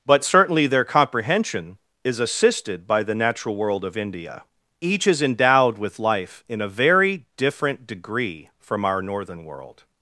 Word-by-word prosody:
But 140 -1 +5
certainly 165 -4 +5
their 130 -2 +2
comprehension 120 - 0 0.3
is 130 -2 -3
assisted 120 - 0
by 110 0 +1
the 110 - -4
natural 115 -1 -2
world 100 -2 -3
of 95 +3 -8
India, 95 -5 -9 0.4
each 190 +3 0
is 180 -7 +3
endowed 130 -3 +4
with 105 +1 -8
life 110 -5 -3
in 115 -2 -7
a 105 - -4
very 185 - +3
different 140 -1 -2
degree 105 - -7
from 100 -1 -5
our 95 0 -1
northern 95 -3 -9
world. 80 - -17
115 Hz, 155 wpm, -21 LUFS, 100-140 Hz, 0.4 s, But